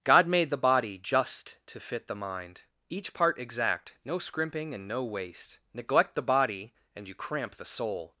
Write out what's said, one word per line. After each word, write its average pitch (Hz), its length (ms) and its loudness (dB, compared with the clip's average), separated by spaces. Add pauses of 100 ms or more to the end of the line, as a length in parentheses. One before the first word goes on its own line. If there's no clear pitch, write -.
God 160 240 8
made 175 220 2
the 139 80 0
body 123 400 2
just - 600 -2 (100)
to - 120 -14
fit - 280 -8
the 104 80 -6
mind, 92 460 -8 (280)
Each 180 240 -8
part 170 240 2
exact, 113 560 -2 (100)
no 156 140 -4
scrimping 156 560 -6
and 98 140 -10
no 120 160 -2
waste 98 560 -8 (160)
Neglect 135 400 2
the 143 80 -2
body 120 500 0 (220)
and 101 120 -12
you 95 60 -12
cramp 131 420 -6
the 90 100 -12
soul. 95 440 -6 (100)